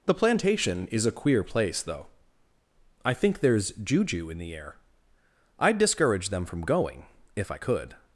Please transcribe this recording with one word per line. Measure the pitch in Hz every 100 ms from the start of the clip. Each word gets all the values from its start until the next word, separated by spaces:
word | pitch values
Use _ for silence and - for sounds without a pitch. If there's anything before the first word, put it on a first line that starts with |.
| -
The |
plantation | 180 220 233 190 208 - 90 90
is | 113
a | 113
queer | - 143 123
place, | 87 117 101 -
though. | - 73 - _ _ _ _ _ _ _ _ _
I | 123
think | 127 202 196
there's | 135 110 98
juju | - 104 151 208 87 82
in | 82
the | 85
air. | 80 71 - _ _ _ _ _ _ _ -
I'd | 202 214
discourage | 214 - 143 98 92
them | 95
from | 87 85
going, | 82 170 73 65 - _ -
if | - 98
I | -
could." | - 104 60 - _